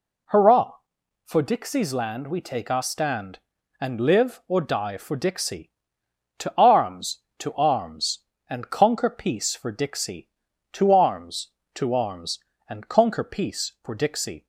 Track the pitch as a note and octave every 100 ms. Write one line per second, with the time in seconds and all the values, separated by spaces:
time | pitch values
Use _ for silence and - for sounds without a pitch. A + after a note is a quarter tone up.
0 | _ _ _ G#3 G3+ B3 - - _ _
1 | _ _ _ E3 C#3 A#3+ - C#4+ E3+ B2+
2 | A2 A2+ C#3 F3 - A#2+ - B2+ - -
3 | D3+ A#2+ F#2+ F#2+ _ _ _ _ C3 A2+
4 | B2 G3 B3+ - _ F#3 C#3+ A#2 G#2 G2
5 | - C3+ F3+ F#3 - F2 - _ _ _
6 | _ _ _ _ - - A3+ G3+ G#2 F#2
7 | - - _ _ D3 - D3+ B2 E2 D#2
8 | - - _ _ _ B2 - - G#3+ A#3
9 | A#3+ - - A2 - - A#2+ G#2+ C#3 -
10 | - F2 _ _ _ _ _ - G3 G3
11 | D3+ F#2 E2+ - - _ _ - C3 B2
12 | G#2+ F2+ E2+ - _ _ _ G#2+ - -
13 | A#3 G3+ A#2 - D3 - - _ - G#2+
14 | D3 - - D#2